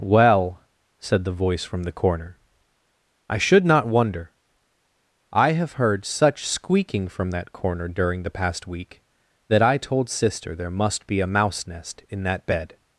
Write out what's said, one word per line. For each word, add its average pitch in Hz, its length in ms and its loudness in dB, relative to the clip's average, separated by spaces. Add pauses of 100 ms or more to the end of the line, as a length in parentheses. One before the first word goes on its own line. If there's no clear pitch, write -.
"Well," 101 600 4 (360)
said 95 280 -2
the 95 60 -2
voice 90 320 -2
from 90 200 -6
the 82 80 -6
corner, 87 480 -2 (880)
"I 110 80 -4
should 180 280 4
not 151 220 4
wonder. 110 460 0 (1000)
I 127 220 4
have 165 220 -2
heard 104 320 0
such - 400 0
squeaking - 640 -2
from 92 240 -4
that 87 200 -8
corner 87 340 -4
during 90 360 -2
the 87 80 -6
past 90 360 -4
week 87 380 -12 (440)
that 107 140 4
I 127 140 4
told 131 320 -2
sister - 480 -4
there 87 140 -8
must 104 360 -2
be 101 140 -2
a 90 60 0
mouse 101 400 -2
nest 85 420 -16
in 98 160 -10
that 92 220 -4
bed." 82 320 -4 (200)